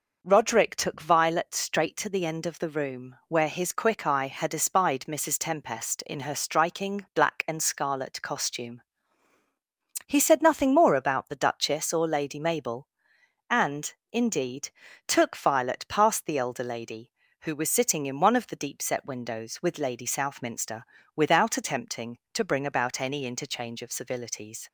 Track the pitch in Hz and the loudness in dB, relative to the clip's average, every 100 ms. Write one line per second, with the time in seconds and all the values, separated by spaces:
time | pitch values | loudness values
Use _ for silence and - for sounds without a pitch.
0 | _ _ 180 202 233 226 170 - - - | _ _ 4 4 6 2 2 0 -4 -4
1 | 160 165 165 165 - - - - 160 - | 4 4 6 2 -4 -6 -2 0 0 -2
2 | 208 185 165 160 165 156 165 147 143 127 | -4 -2 -2 -2 -6 -6 -4 -2 -4 -6
3 | 127 127 _ 160 151 170 180 - 226 214 | -14 -18 _ 2 2 0 -4 2 2 2
4 | 156 139 135 - 156 156 - 190 180 131 | 0 2 0 -4 -4 0 2 4 4 0
5 | - 147 - - - 156 131 117 - - | -4 -6 -4 -4 -2 -6 -6 -8 -6 -8
6 | - 151 135 139 - 160 170 - 196 202 | -6 -8 -6 -6 0 2 2 0 -6 -6
7 | 190 - 147 - - 160 - - 143 139 | -4 2 2 2 -6 -2 -2 -2 -4 -4
8 | 131 - - 143 - - 120 120 _ _ | -6 -10 -8 -4 -4 -6 -12 -14 _ _
9 | _ _ _ _ _ _ _ _ _ - | _ _ _ _ _ _ _ _ _ -16
10 | - 285 - 311 320 302 269 285 311 139 | -2 0 4 6 6 4 4 6 6 6
11 | 139 131 - 143 139 - - 151 - 165 | 2 -2 -4 0 0 0 -2 -2 0 0
12 | 165 147 143 147 160 165 127 117 - _ | 0 0 -2 -4 -2 -2 -4 -8 -12 _
13 | _ _ _ _ _ 240 165 143 151 _ | _ _ _ _ _ 0 0 -2 -10 _
14 | _ 233 240 165 127 127 - _ - - | _ -2 0 0 -4 -6 -12 _ -20 -18
15 | - - 320 - 160 139 127 - - - | 0 2 2 2 2 2 0 -4 -4 4
16 | 214 - - 147 123 123 123 117 113 113 | 4 4 -2 -2 -2 -4 -6 -6 -8 -12
17 | 120 _ _ _ - 147 156 - 240 160 | -14 _ _ _ -8 -4 0 2 2 0
18 | 139 139 190 247 - 151 143 - - 135 | -4 4 4 4 -2 -6 -6 -6 -4 -4
19 | - 127 120 113 113 - 175 156 139 120 | -4 -8 -6 -8 -10 -4 -4 -2 -4 -4
20 | 123 - 139 - 117 - - 110 - - | -6 -4 -4 -4 -8 -6 -8 -8 -12 -20
21 | _ - 151 165 226 - - 139 117 - | _ 0 4 6 4 -2 -4 -6 -6 -10
22 | 117 120 _ - 196 139 143 135 123 - | -10 -12 _ -6 -2 -2 -2 -2 -2 -2
23 | 131 147 127 123 147 - 117 117 120 - | -4 -4 -6 -8 -8 -8 -8 -10 -10 -10
24 | 123 127 117 - 107 110 - | -8 -8 -8 -10 -10 -14 -16